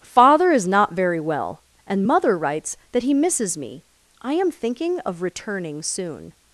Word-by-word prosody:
Father 300 +9 +7
is 250 - +2
not 200 -2 +3
very 180 -3 0
well, 155 -2 -5 0.2
and 195 0 -1
mother 325 - +3
writes 155 -1 -4
that 245 - 0
he 275 +3 0
misses 280 - +1
me. 135 -1 -13 0.4
I 265 +5 -4
am 360 +1 +1
thinking 320 +7 -4
of 185 - -8
returning 175 -4 -7
soon." 160 - -6
200 Hz, 165 wpm, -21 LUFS, 170-280 Hz, 0.4 s, Father